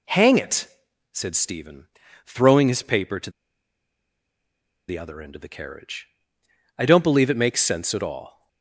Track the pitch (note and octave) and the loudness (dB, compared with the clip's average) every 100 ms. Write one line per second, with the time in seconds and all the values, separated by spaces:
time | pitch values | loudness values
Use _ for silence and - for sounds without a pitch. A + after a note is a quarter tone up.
0 | - F3+ A#3 B3+ F3+ - - _ _ _ | -4 2 4 4 0 -6 -8 _ _ _
1 | _ - G2 D#2+ - E2+ D2+ C#2+ _ _ | _ -10 -6 -6 -6 -8 -14 -20 _ _
2 | _ - - - B2+ C#3 C3+ B2 - A2 | _ -20 -18 4 6 6 4 0 -2 -2
3 | F#2 G2 - - _ _ _ _ _ _ | -2 -8 -8 -16 _ _ _ _ _ _
4 | _ _ _ _ _ _ _ _ - E2+ | _ _ _ _ _ _ _ _ -12 -12
5 | E2 D#2 D2+ D2 - - C#2+ C#2+ - - | -12 -16 -16 -18 -18 -14 -14 -14 -16 -16
6 | - _ _ _ _ _ _ - B2 F3 | -16 _ _ _ _ _ _ -4 4 4
7 | E3+ C#3 C3 A#2 A#2+ - - E2+ E2+ G#2 | 6 2 2 2 0 0 -4 -4 -6 -6
8 | F#2 C2+ - _ _ _ | -6 -10 -14 _ _ _